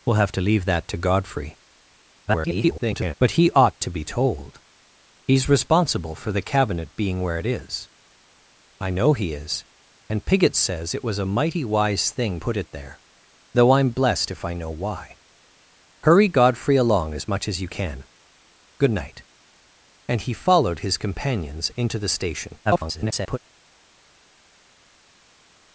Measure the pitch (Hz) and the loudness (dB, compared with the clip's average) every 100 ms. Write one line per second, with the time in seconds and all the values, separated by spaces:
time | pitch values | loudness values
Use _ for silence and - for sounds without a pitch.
0 | - 107 101 - 92 107 90 85 - 85 | 2 4 4 2 2 2 2 -2 -2 -4
1 | 90 95 95 - 73 - _ _ _ _ | 2 0 0 -10 -10 -14 _ _ _ _
2 | _ _ - 85 78 104 - - 117 98 | _ _ -2 -2 0 0 -2 0 -4 -2
3 | 90 - 123 - 170 139 117 - - 87 | -4 0 0 4 4 6 4 2 -6 -6
4 | 78 - 131 76 71 - _ _ _ _ | -6 -2 -2 -2 -10 -18 _ _ _ _
5 | _ _ - 135 127 139 - 165 165 98 | _ _ 0 2 4 2 4 2 2 -2
6 | 80 78 110 98 - 139 120 87 76 - | -6 -6 -4 -4 0 0 2 -2 -6 -4
7 | 101 92 92 82 101 107 76 - - _ | -2 0 -2 -2 -4 -4 -6 -12 -12 _
8 | _ _ _ _ _ _ _ _ 95 92 | _ _ _ _ _ _ _ _ -4 2
9 | 127 135 90 73 76 - - _ _ _ | 2 2 -2 -6 -8 -10 -12 _ _ _
10 | _ 107 - 190 180 - - 85 85 - | _ -4 0 2 2 2 -2 -4 -6 -4
11 | 120 101 95 104 165 165 117 107 104 98 | -4 -2 -2 0 0 -2 0 2 2 0
12 | - - 113 87 101 107 - 73 69 - | -2 -2 -4 -2 -4 -4 -6 -12 -14 -18
13 | _ _ _ _ _ 120 120 135 135 117 | _ _ _ _ _ 4 6 6 4 2
14 | 131 - - 90 90 87 80 80 101 98 | 0 0 -4 -6 -6 -6 -6 -6 -6 -6
15 | - - _ _ _ _ _ _ _ _ | -12 -20 _ _ _ _ _ _ _ _
16 | 151 175 208 143 123 123 - 135 123 101 | 6 6 6 6 4 4 2 4 4 2
17 | 78 76 - 98 - 90 92 - 90 69 | 2 -6 -4 -2 -2 -6 -6 -6 -6 -6
18 | - _ _ _ _ _ _ _ 135 101 | -16 _ _ _ _ _ _ _ 0 0
19 | 69 - - _ _ _ _ _ _ _ | -6 -16 -20 _ _ _ _ _ _ _
20 | - 120 - 117 - 180 104 85 101 - | -4 -4 -4 -4 2 4 4 -2 -4 -4
21 | 104 95 139 117 76 76 - - 120 110 | -4 -4 -4 -4 -4 -8 -8 -4 -4 -2
22 | 101 - 92 82 - - 107 - 80 85 | -4 -4 -4 -6 -12 -4 0 0 -2 -6
23 | 110 - 98 - _ _ _ _ _ _ | -6 -6 -6 -8 _ _ _ _ _ _
24 | _ _ _ _ _ _ _ _ _ _ | _ _ _ _ _ _ _ _ _ _
25 | _ _ _ _ _ _ _ | _ _ _ _ _ _ _